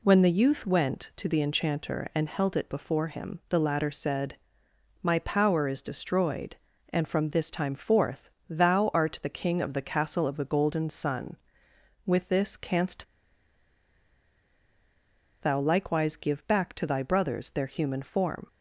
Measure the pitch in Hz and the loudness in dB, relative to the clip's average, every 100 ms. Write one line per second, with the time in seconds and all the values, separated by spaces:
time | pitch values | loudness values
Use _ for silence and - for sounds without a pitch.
0 | 202 190 180 175 262 294 190 180 135 - | 8 8 8 6 4 2 2 2 2 -2
1 | - - 160 156 147 - 160 143 - 127 | -10 -8 -2 0 0 0 -2 -2 -4 -6
2 | - 151 151 - 196 165 - 143 - 156 | -4 -4 -4 -2 0 0 -4 -10 -2 -2
3 | 156 - 95 - _ 170 151 147 147 - | -2 -6 -10 -12 _ 0 2 0 -2 -2
4 | 147 139 139 - _ _ _ _ _ _ | -2 -2 -2 -8 _ _ _ _ _ _
5 | 175 170 - 202 208 170 139 135 - 143 | 0 0 0 2 2 2 0 -2 -6 -8
6 | - 180 170 - - - _ _ _ 175 | -2 0 0 -2 -8 -14 _ _ _ -4
7 | 156 160 151 160 - - 143 139 - 220 | 0 0 0 0 -2 -4 -4 -4 2 2
8 | 131 127 _ _ _ 160 175 190 214 165 | 2 -4 _ _ _ 2 4 4 2 0
9 | 156 - 151 - 175 175 139 139 131 156 | 0 -2 -8 -4 -2 0 -2 -4 -4 -2
10 | 156 - 147 143 139 147 151 160 160 - | -2 0 -2 -2 -2 0 0 0 -4 -4
11 | 147 131 - - _ _ _ _ _ _ | -4 -4 -8 -14 _ _ _ _ _ _
12 | - 180 - 185 202 - - 175 185 - | 0 0 2 0 0 -6 -2 0 0 -4
13 | - _ _ _ _ _ _ _ _ _ | -14 _ _ _ _ _ _ _ _ _
14 | _ _ _ _ _ _ _ _ _ _ | _ _ _ _ _ _ _ _ _ _
15 | _ _ _ _ 156 139 143 180 - 160 | _ _ _ _ -2 0 2 2 2 0
16 | 156 - 147 143 - 214 175 - 147 135 | 0 -2 -4 -4 0 0 0 -6 -2 -2
17 | 135 190 156 110 - - 135 - 147 135 | 0 0 0 -4 -4 -4 -4 -2 -2 -4
18 | - 190 180 - - _ | -4 -2 -2 -4 -12 _